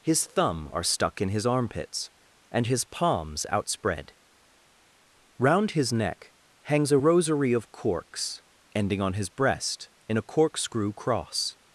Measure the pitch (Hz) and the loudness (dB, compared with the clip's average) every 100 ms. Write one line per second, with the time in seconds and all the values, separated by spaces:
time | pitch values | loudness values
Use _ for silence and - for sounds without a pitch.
0 | - 160 - 190 156 82 73 82 - - | 2 0 0 0 0 0 -4 -4 -2 0
1 | 85 - 95 107 113 127 117 87 - - | 0 0 -2 0 0 0 -2 -6 -8 -8
2 | - _ _ _ _ 117 113 127 - - | -10 _ _ _ _ -2 0 0 -2 -2
3 | 175 107 78 76 - 104 - - 101 78 | 0 0 -2 -8 -2 -2 -2 -4 -2 -4
4 | 67 - _ _ _ _ _ _ _ _ | -8 -20 _ _ _ _ _ _ _ _
5 | _ _ _ - 127 180 214 160 120 117 | _ _ _ 0 4 4 2 0 0 0
6 | 98 - - _ _ _ - 147 143 143 | -2 -4 -16 _ _ _ 0 0 4 4
7 | 151 170 160 147 135 120 - - 113 85 | 6 4 4 2 2 2 -2 -4 -2 -2
8 | - - - - _ _ _ 104 98 101 | -6 -8 -8 -10 _ _ _ -2 0 0
9 | 98 98 98 - 131 82 - - - _ | 0 -2 -6 0 0 0 -4 -8 -14 _
10 | - 110 - - 156 - - 113 104 - | -4 -4 0 2 2 2 -6 -2 -4 -2
11 | - 110 78 - - - _ | -2 -2 -2 -6 -6 -8 _